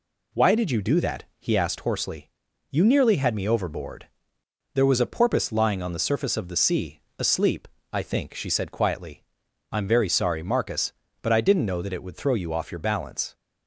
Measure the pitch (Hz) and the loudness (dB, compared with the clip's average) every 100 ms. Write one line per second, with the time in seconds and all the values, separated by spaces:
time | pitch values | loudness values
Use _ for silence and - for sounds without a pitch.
0 | _ _ _ 113 139 220 190 117 98 165 | _ _ _ 2 4 4 2 0 2 2
1 | 92 65 - _ - 104 85 - 127 104 | 2 -4 -12 _ 0 2 2 -2 -4 -4
2 | - 80 - _ _ _ _ 139 214 285 | -4 -8 -12 _ _ _ _ 2 4 6
3 | 240 170 131 107 98 113 90 76 71 64 | 4 4 2 0 0 0 0 -4 -8 -10
4 | - _ _ _ _ _ _ 135 135 120 | -16 _ _ _ _ _ _ 0 2 4
5 | 120 - 233 - - 110 110 98 90 87 | 0 2 2 2 0 0 2 0 -2 -4
6 | - 143 131 - 90 87 - 170 80 - | -2 -2 -2 -4 -4 -2 0 0 -4 -10
7 | _ - - - 190 87 - _ _ 101 | _ -6 -2 0 0 0 -8 _ _ -6
8 | 98 - 71 - 95 - 87 - 101 95 | -2 -4 -4 -8 -6 -4 -6 -2 -2 -2
9 | 85 73 _ _ _ _ _ 107 98 120 | -10 -16 _ _ _ _ _ -4 2 2
10 | 95 - 95 80 85 127 - 76 - _ | 2 0 0 -2 -2 -2 -2 -6 -6 _
11 | _ _ 113 113 113 196 107 90 95 90 | _ _ 2 2 4 2 2 -2 -2 -6
12 | 90 85 143 117 85 80 78 82 107 104 | -8 -4 -2 0 0 -4 -4 -4 -2 -2
13 | 71 - - _ _ _ | -4 -8 -10 _ _ _